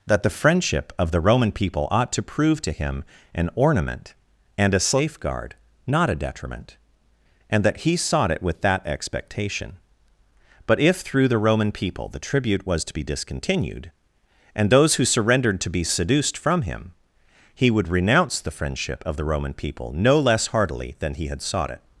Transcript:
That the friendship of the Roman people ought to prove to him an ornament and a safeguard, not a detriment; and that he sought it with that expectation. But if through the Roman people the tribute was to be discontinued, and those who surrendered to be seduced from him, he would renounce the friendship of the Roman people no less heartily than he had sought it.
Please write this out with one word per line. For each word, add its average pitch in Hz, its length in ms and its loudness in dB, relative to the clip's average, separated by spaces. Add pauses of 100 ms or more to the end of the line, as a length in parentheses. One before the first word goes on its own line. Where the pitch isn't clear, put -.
That 104 160 4
the 107 60 2
friendship 156 680 0
of 85 140 2
the 85 100 2
Roman 110 300 4
people 82 400 -2
ought 117 220 0
to 113 100 -2
prove 156 400 0
to - 80 -4
him 71 320 -4 (300)
an 85 220 0
ornament 101 580 0 (440)
and 101 160 4
a 95 60 4
safeguard, 80 760 -2 (320)
not 151 220 0
a 90 60 0
detriment; 65 600 -10 (760)
and 104 140 2
that - 180 2
he 165 140 2
sought 143 360 0
it - 100 -2
with 87 200 -2
that 95 240 0
expectation. - 880 -6 (920)
But 113 140 4
if 175 180 4
through 135 300 0
the 120 100 2
Roman 107 340 4
people 85 380 -6
the 71 100 -10
tribute 117 460 -2
was 85 200 0
to - 80 -14
be 78 100 -6
discontinued, 73 880 -4 (640)
and 104 140 2
those 143 260 6
who 131 100 2
surrendered 117 560 2
to - 80 -4
be 87 140 -2
seduced 117 540 0
from 165 260 -2
him, 64 300 -8 (600)
he 127 160 2
would 107 180 0
renounce 104 540 0
the 85 100 -6
friendship 67 540 -8
of 78 120 -6
the 78 80 -4
Roman 71 280 -2
people 62 400 -8
no 120 260 2
less 120 280 2
heartily 67 520 -4
than 76 140 -4
he 76 140 -6
had 71 160 -8
sought 82 260 -4
it. - 120 -14 (200)